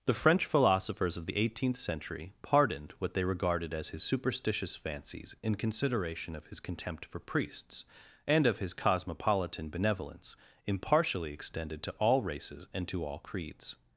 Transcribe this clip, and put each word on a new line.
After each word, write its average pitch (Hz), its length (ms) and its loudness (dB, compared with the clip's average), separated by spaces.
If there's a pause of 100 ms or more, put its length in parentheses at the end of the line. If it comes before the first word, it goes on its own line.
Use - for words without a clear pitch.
The 120 80 6
French 170 320 6
philosophers 95 680 4
of 85 120 -6
the 95 100 -2
eighteenth 117 400 0
century 80 640 -6
pardoned 92 560 2
what 90 160 -2
they 95 100 0
regarded 87 480 0
as 80 180 -4
his - 140 -6
superstitious - 760 -2
fancies - 680 -8
in 110 140 0
consideration 104 800 -2
of 73 100 -10
his - 140 -8
contempt 85 460 -6
for - 120 -12
priests, - 680 -4 (440)
and 151 180 4
of 113 140 2
his 92 140 -2
cosmopolitan 90 960 0
benevolence, 85 680 -2 (300)
impartially 98 680 0
extended 78 480 -6
to - 140 -6
all 120 260 4
races 76 500 -6
and 90 160 -2
to 87 160 -2
all 73 140 -4
creeds. - 580 -8 (200)